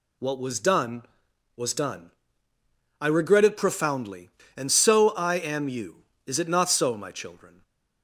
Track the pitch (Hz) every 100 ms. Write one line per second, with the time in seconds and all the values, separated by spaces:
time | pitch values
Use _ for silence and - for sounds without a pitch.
0 | _ _ 131 131 131 120 185 185 120 120
1 | - _ _ _ _ - 120 - 143 101
2 | 85 _ _ _ _ _ _ _ _ _
3 | 147 160 160 208 208 208 196 - 156 135
4 | 107 92 90 _ - - 135 - - 220
5 | 214 202 175 180 160 151 143 123 95 -
6 | _ _ - 135 165 180 175 - 147 110
7 | 95 - 90 87 87 87 _ _ _ _